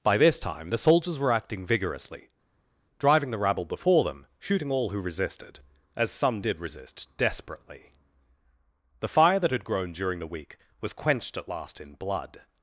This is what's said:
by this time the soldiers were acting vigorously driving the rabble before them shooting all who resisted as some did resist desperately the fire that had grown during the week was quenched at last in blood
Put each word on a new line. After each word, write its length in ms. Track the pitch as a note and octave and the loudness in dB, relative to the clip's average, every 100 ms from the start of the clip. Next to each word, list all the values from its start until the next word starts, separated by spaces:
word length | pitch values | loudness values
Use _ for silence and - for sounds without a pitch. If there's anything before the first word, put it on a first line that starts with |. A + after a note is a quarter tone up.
by 140 | G#2+ G#2 | 4 6
this 220 | D#3+ - | 4 4
time 300 | - D#2+ E2 | -6 -6 -4
the 100 | A2+ | 2
soldiers 400 | D#3 E3+ F3 D3 | 6 4 4 -2
were 120 | C3+ | 0
acting 360 | A#2 - G2 F2+ | 0 -2 -10 0
vigorously 640 | A2+ F#2 C#2 - - - _ _ _ _ _ _ _ | 0 0 -4 -10 -14 -16 _ _ _ _ _ _ _
driving 320 | C#3+ D3+ C3+ | 4 4 2
the 80 | A2 | 0
rabble 280 | G2+ F#2+ E2+ | 2 2 -2
before 360 | - F3+ F3 | 0 4 4
them 220 | F2 C#2 - _ | 4 -4 -18 _
shooting 320 | - G3 C#3+ | -2 -2 0
all 180 | C3+ A2 | 0 0
who 120 | G2+ | -2
resisted 580 | F2+ E2+ F2+ - - - - _ _ | -4 -2 -4 -4 -16 -18 -20 _ _
as 160 | - A#2 | -4 -2
some 300 | - C3+ A2 | 2 0 0
did 220 | A2 E2+ | -2 -4
resist 480 | E2 D2+ B1+ - - - | -6 -10 -16 -16 -16 -2
desperately 760 | A#2+ - - - _ C#2+ - _ _ _ _ _ _ _ _ _ _ _ | -2 -2 -10 -16 _ -20 -20 _ _ _ _ _ _ _ _ _ _ _
the 80 | A2 | 0
fire 320 | - E3 F#3+ | 4 6 4
that 100 | F3 | 0
had 140 | B2+ | -2
grown 260 | - G2 F2+ | -2 -2 -2
during 280 | E2 F#2+ F2+ | -4 -4 -4
the 80 | E2 | -6
week 300 | D#2+ D2 - _ _ | -8 -10 -20 _ _
was 120 | G#2 | -8
quenched 440 | - D#3 B2+ - - | -2 0 0 -2 -8
at 140 | - | -6
last 320 | E2+ D2+ - | -8 -8 -12
in 140 | D2 | -14
blood 480 | D2 F#2+ F#2+ - - _ _ | -10 -4 -4 -4 -16 _ _